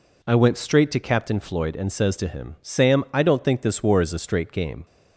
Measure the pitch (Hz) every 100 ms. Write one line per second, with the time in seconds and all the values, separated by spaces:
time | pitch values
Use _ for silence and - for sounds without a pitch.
0 | _ _ - 117 120 - - 151 147 135
1 | - 120 - 107 - 87 80 - 98 -
2 | 101 92 90 69 62 78 - - 131 139
3 | - 135 156 135 - 127 113 - 110 98
4 | 82 85 - 92 82 - 80 60 82 _
5 | _